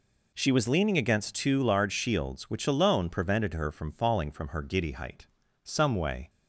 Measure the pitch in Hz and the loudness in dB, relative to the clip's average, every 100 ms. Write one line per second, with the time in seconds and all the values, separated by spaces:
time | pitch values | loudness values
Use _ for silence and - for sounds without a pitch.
0 | _ _ _ - - 131 107 156 214 180 | _ _ _ -2 2 4 4 2 2 2
1 | 117 107 - - 143 135 123 101 101 - | 2 0 0 -4 0 2 4 2 2 -2
2 | - 98 67 65 - - - 139 196 135 | 0 0 -2 -8 -8 -4 -2 2 2 2
3 | 85 - 90 107 101 82 76 - 78 - | 0 -2 0 0 0 -2 -4 -4 -8 -2
4 | 117 107 76 - 78 78 69 92 82 67 | 0 0 -2 -6 -8 -6 -2 -2 -2 -8
5 | 64 - - _ _ _ - - 202 104 | -12 -14 -20 _ _ _ -8 0 2 2
6 | 76 64 65 _ | -2 -4 -10 _